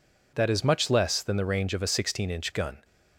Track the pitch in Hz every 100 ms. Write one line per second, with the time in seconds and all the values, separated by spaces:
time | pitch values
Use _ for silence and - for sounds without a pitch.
0 | _ _ _ - 113 107 131 156 - 120
1 | 92 - - 101 95 98 95 95 95 -
2 | 98 - 95 85 - - 78 69 _ _
3 | _